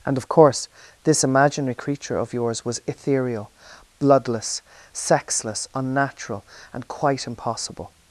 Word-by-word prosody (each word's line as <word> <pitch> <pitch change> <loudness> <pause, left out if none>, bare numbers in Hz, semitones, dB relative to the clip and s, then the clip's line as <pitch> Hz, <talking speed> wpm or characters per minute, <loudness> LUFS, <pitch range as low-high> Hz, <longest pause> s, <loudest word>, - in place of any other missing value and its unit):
And, 140 -1 0
of 130 - -6
course, 150 -6 +6 0.4
this 155 -1 +5
imaginary 140 -1 +3
creature 140 +3 -5
of 120 - -4
yours 120 -2 -3
was 120 -1 -4
ethereal, 130 -7 -2 0.5
bloodless, 135 -5 +2 0.3
sexless, 105 -5 0
unnatural, 135 +1 -3 0.3
and 120 0 -11
quite 140 -4 -1
impossible!" 115 -1 -7
130 Hz, 120 wpm, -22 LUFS, 120-140 Hz, 0.5 s, course